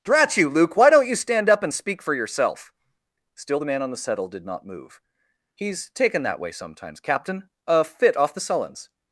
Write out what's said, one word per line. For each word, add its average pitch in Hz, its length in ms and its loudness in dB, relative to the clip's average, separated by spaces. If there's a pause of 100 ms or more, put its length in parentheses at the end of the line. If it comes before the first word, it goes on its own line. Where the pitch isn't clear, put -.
Drat 285 320 2
you, 160 140 2
Luke, 165 260 2
why 240 140 8
don't 285 180 6
you 247 80 0
stand 214 340 0
up 208 140 4
and 156 100 -4
speak - 300 -8
for 151 120 -2
yourself?" 120 580 -2 (640)
Still 143 260 -6
the 147 80 -6
man 139 160 -4
on 131 80 -6
the 127 60 -10
settle 101 320 -6
did 90 180 -14
not 92 200 -10
move. 82 340 -16 (540)
"He's 202 360 -10
taken 214 320 -2
that 101 180 -6
way 85 120 -8
sometimes, 80 480 -16
Captain. 190 500 -6 (160)
A 165 180 2
fit - 320 0
off 143 180 0
the 196 60 -10
sullens. 117 500 -6 (220)